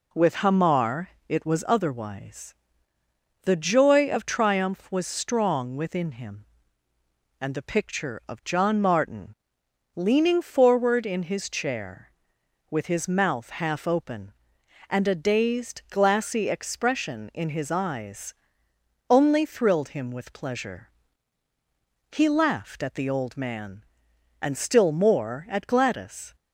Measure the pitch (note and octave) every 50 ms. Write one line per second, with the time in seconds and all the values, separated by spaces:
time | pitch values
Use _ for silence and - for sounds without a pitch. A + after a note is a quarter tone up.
0 | _ _ _ D#3+ E3+ D#3+ - - - G3 F#3+ F#3+ F3+ E3 D3 C3 A#2 A2+ B2+ D#3
1 | F#3 - _ _ _ - D3+ D#3+ - D#3+ D#3+ D#3+ - - A#3 A3 F3+ D3+ B2 A#2
2 | A2 G#2 G2+ G2 A2 G#2+ - - - - _ _ _ _ _ _ _ _ _ _
3 | _ _ _ _ _ _ _ _ _ - F#3+ D#3+ D3+ E3+ G#3 C4 C#4 C#4+ C#4+ C#4+
4 | D4 C4+ - A#3 - - - - A3+ G#3 G3 F#3+ F#3+ F#3+ F#3+ - - - F#3+ F#3
5 | F3 - - - - - B3 A#3 G#3+ F#3+ D#3+ C3+ B2 B2 B2+ C#3 D#3+ E3 - F3+
6 | E3+ D#3+ B2 A#2 B2+ G#2 G2+ G#2 G#2 _ _ _ _ _ _ _ _ _ _ _
7 | _ _ _ _ _ _ _ _ C3 C3+ C3+ C#3+ - - - G#3+ - - - -
8 | - C#3 A2+ - _ - A#2+ - _ - - F3+ F#3+ G#3 G#3+ G#3 G3+ F#3+ F3 D#3+
9 | C#3+ - A2 G#2 E2+ F#2+ G#2+ _ _ _ _ _ _ _ _ _ _ _ _ E3
10 | F3+ G3+ B3+ D4 D#4+ F4 F4 F4 - - - C4+ B3+ B3 B3 A#3+ A#3+ A#3+ A#3+ A#3+
11 | A3+ G#3+ F3+ F#3 F3 D#3 G3 G3 - - - - - D3 B2 A2+ G2+ F#2 F#2 -
12 | - _ _ _ _ _ _ _ _ _ _ _ _ _ D#3 D#3 - - F3 E3+
13 | - - F3+ F#3+ G3 F3+ C#3+ A#2+ - - - - F3 D#3+ D#3 C#3 - F3 E3+ E3+
14 | _ - B2 G#2 G2 G2 _ _ _ _ _ _ _ _ _ - - _ F#3+ G3
15 | G3 G3+ F#3+ D#3+ D3 G#3 G#3 A3 A3+ A#3 A#3+ B3 A#3+ - - - _ _ - G3+
16 | G3 G3 G3 G#3+ - - - A2+ G3 - D#3 - - - - _ - A#3+ C4 -
17 | - - B2+ A2 G#2+ G2+ _ - E3 D#3+ C#3+ D#3+ D3 C#3+ D#3+ F3+ G3 F3+ C#3+ A#2
18 | G#2+ G2+ G2 - - - - _ _ _ _ _ _ _ _ _ _ _ _ _
19 | _ _ B3 C4 D4 D4+ D4 D4+ D#4 - - - - G3+ F3+ D#3 C#3 - - D3+
20 | B2+ B2 B2 B2 - - _ - - C3+ B2 - - G#2+ F#2 F2 G#2+ _ _ _
21 | _ _ _ _ _ _ _ _ _ _ _ _ _ _ _ _ _ _ _ _
22 | _ _ - - D#4 D#4 D4 D#4 D#4+ D4 G3 A2 F#2+ - - - D3 C3+ _ -
23 | C3+ C3+ C3+ C3+ C3 A#2+ - C#3 C3 B2 A#2 A2 G#2+ G2+ F#2+ G#2 _ _ _ _
24 | _ _ _ _ _ _ _ _ - C#3+ C#3 - - - - A#3+ G3+ E3 D3 D#3+
25 | G3 A3 G3+ C3+ G#2+ A2 B2 C3+ E3 A3+ G3+ G3+ - - B3 B3 C4+ C4 - A2
26 | F#2 - - - - - _ _ _ _